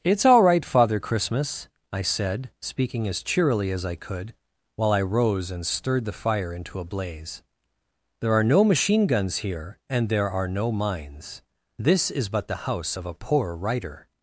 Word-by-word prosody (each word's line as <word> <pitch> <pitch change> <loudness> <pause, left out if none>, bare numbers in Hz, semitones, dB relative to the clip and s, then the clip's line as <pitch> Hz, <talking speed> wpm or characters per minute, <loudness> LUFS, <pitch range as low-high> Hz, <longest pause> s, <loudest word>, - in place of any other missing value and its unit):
"It's 195 +6 +3
all 250 -2 +10
right, 175 -5 +5
Father 115 -4 +4
Christmas," 115 +7 -2 0.3
I 95 - -3
said, 100 +6 -1
speaking 125 -4 -3
as 90 -3 -2
cheerily 120 - +1
as 95 0 -4
I 90 - -4
could, 95 +5 -9 0.4
while 110 -1 +1
I 100 -1 +3
rose 100 -3 0
and 90 -1 -8
stirred 115 +10 0
the 105 - -7
fire 105 -6 -1
into 90 +2 -9
a 90 - -7
blaze. 85 -4 -8 0.8
"There 115 -1 0
are 110 0 +4
no 140 - +6
machine 210 +2 +4
guns 100 - +1
here 95 -1 -7
and 120 -5 -1
there 105 -2 +1
are 95 -1 -3
no 100 +6 -2
mines. 85 -9 -6 0.3
This 175 +4 +4
is 130 -8 -3
but - - -3
the - - -6
house - - -2
of 95 -1 -9
a 85 -1 -9
poor 125 - -1
writer." 115 +8 -5
105 Hz, 180 wpm, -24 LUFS, 95-125 Hz, 0.8 s, all